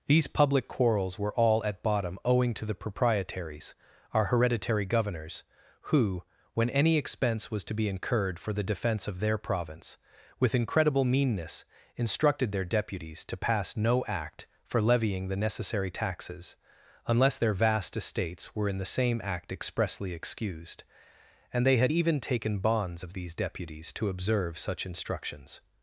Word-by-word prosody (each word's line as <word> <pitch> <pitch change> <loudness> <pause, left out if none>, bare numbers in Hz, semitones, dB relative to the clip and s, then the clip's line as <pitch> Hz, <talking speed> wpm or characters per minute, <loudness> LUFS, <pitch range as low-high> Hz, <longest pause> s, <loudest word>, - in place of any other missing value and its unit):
These 150 +1 +6
public 140 -4 +3
quarrels 105 -7 0
were 105 0 -2
all 115 -2 +4
at 105 -3 -4
bottom 100 -5 -1
owing 125 -1 +3
to - - -4
the 110 -1 -3
proprietaries, 95 - -2 0.4
our 110 -1 +3
hereditary 115 -3 +2
governors, 95 -7 -1 0.4
who, 100 - +1 0.3
when 115 +1 +1
any 155 +5 +4
expense 120 -6 +1
was 105 -3 -1
to - - -2
be 110 0 -1
incurred 95 -1 -2
for 105 - -5
the 105 0 -2
defense 110 +2 0
of 95 -3 -6
their 110 +2 +1
province, 85 -6 -3 0.4
with 130 -1 +2
incredible 135 +3 +3
meanness 125 - 0 0.3
instructed 130 +2 +2
their 95 -1 -2
deputies 90 -5 -3
to - - -6
pass - - 0
no 120 +4 +2
act 90 -8 -6 0.2
for 120 - 0
levying 105 -5 +2
the 95 - -3
necessary 100 -1 +1
taxes, 90 -1 -3 0.5
unless 130 +3 +5
their 115 -5 +2
vast 110 -1 +2
estates 85 0 0
were 105 -1 -1
in 95 - -3
the 95 - -4
same 120 +3 +3
act 90 -3 -5
expressly 95 -3 +1
excused; 85 0 -2 0.7
and 125 +1 +2
they 135 - +7
had 130 +3 +3
even 165 -1 +1
taken 115 -6 -1
bonds 100 -4 0
of 90 0 -3
these 90 -3 -6
deputies 80 -1 -4
to 105 -2 -2
observe 90 -3 0
such - - +1
instructions. 75 -5 -2
105 Hz, 155 wpm, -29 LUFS, 95-120 Hz, 0.7 s, they